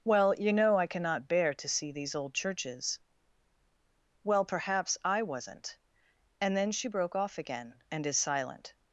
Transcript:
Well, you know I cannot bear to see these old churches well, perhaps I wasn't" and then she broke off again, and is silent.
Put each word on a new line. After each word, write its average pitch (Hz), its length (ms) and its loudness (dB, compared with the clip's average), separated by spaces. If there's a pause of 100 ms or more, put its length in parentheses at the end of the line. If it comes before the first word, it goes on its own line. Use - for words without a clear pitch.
Well, 202 320 6
you 208 160 0
know 214 280 6
I 175 80 2
cannot 165 400 -2
bear 170 260 4
to - 140 -8
see 147 240 -2
these 143 240 -6
old 139 180 -4
churches 131 680 -6 (1200)
well, 196 220 4
perhaps 190 580 -2
I 202 200 2
wasn't" 131 540 -8 (640)
and 196 180 2
then 202 140 2
she 208 160 -4
broke 190 280 -2
off 196 220 -2
again, 123 540 -10
and 156 160 -2
is 139 100 -2
silent. 135 580 -4 (180)